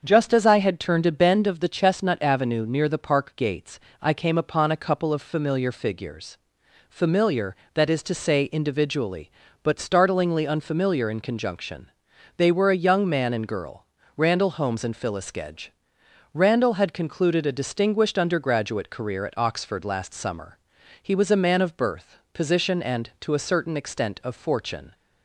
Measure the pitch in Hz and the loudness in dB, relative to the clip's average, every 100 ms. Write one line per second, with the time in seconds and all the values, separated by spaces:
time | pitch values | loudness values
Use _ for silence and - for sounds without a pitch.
0 | 147 214 - 233 208 208 196 175 - 170 | 6 4 6 4 6 6 4 0 0 2
1 | 170 147 175 202 208 170 175 - 190 185 | 2 4 4 4 2 -2 -4 2 2 2
2 | 185 175 147 135 123 117 110 135 151 156 | -2 0 0 0 0 -2 -2 0 0 -2
3 | - 139 - - 113 87 - - - _ | 0 0 0 -4 -2 -2 -10 -20 -20 _
4 | 151 151 170 165 160 165 151 160 - 151 | -2 0 0 0 0 0 0 0 -2 -2
5 | 160 147 - 165 143 135 127 - 117 87 | 0 -4 -4 -4 -2 0 -2 -2 -4 -4
6 | 87 80 - - _ _ _ _ _ - | -10 -12 -18 -20 _ _ _ _ _ -2
7 | 165 185 220 127 98 - _ - 151 160 | 0 2 2 0 -4 -8 _ 0 0 0
8 | - 175 - 143 143 156 147 135 147 147 | -2 -4 0 0 0 -2 -2 0 -2 -2
9 | 107 87 73 _ - _ 151 147 - 180 | -4 -8 -14 _ -20 _ -2 -2 0 4
10 | 185 185 175 160 147 151 - 160 196 156 | 4 4 2 0 0 -4 -2 -2 0 0
11 | 110 110 - 113 104 87 - 69 64 _ | -2 -4 -6 -6 -6 -6 -12 -14 -18 _
12 | _ _ - - 175 175 196 190 180 196 | _ _ -20 0 2 4 2 2 2 2
13 | 196 143 123 117 110 101 76 - _ _ | 2 0 0 -2 -4 -6 -8 -14 _ _
14 | _ - 160 180 196 151 135 113 120 113 | _ -2 0 2 0 0 -2 -2 -4 -4
15 | 120 101 - 90 76 80 - _ _ _ | -6 -6 -8 -10 -12 -14 -20 _ _ _
16 | _ _ _ 147 190 233 247 196 196 - | _ _ _ 2 4 4 2 2 -2 -2
17 | 160 - 180 165 147 127 131 - 208 208 | -6 0 2 2 -2 -4 -6 -2 0 2
18 | 214 - 170 170 135 117 107 107 - - | 0 0 0 0 2 0 0 -4 -6 -8
19 | 107 95 101 - 117 - - 98 98 95 | -6 -4 -6 -2 -2 -4 -8 -6 -4 -6
20 | 92 - 101 82 82 _ _ _ - - | -6 -8 -6 -6 -14 _ _ _ -20 -14
21 | - 190 196 202 180 180 180 - 117 82 | -2 0 2 2 4 2 0 0 -4 -4
22 | _ _ _ - 151 175 - 175 127 120 | _ _ _ -6 0 0 0 -2 -2 -4
23 | 117 _ - 147 - 175 165 151 - - | -6 _ -4 -4 0 -2 -2 -6 -6 -4
24 | 110 95 127 - - 127 - 78 71 _ | -4 -4 -10 -8 -2 -2 -4 -12 -14 _
25 | _ _ | _ _